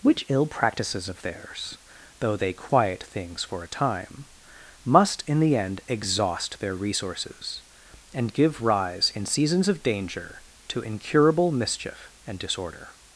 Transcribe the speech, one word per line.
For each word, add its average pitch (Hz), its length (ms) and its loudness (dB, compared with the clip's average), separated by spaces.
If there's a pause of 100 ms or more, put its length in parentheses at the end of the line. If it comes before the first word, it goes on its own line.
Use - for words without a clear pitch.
Which 302 280 4
ill 143 180 4
practices 107 640 -2
of 92 120 -10
theirs, - 560 -10 (440)
though 110 140 0
they 95 180 -2
quiet 101 500 2
things 87 400 -8
for 87 200 -8
a 85 40 -12
time, 127 580 -4 (580)
must 170 440 6
in 151 120 2
the 156 160 4
end 98 320 -2
exhaust 101 720 -2
their 98 160 -4
resources, - 880 -6 (500)
and 117 220 -2
give 143 300 2
rise 95 500 0
in 104 140 -6
seasons 170 400 2
of 190 160 0
danger 98 580 -4 (280)
to 120 120 -4
incurable 156 680 4
mischief - 580 -2 (160)
and 95 140 -8
disorder. 90 560 -8 (200)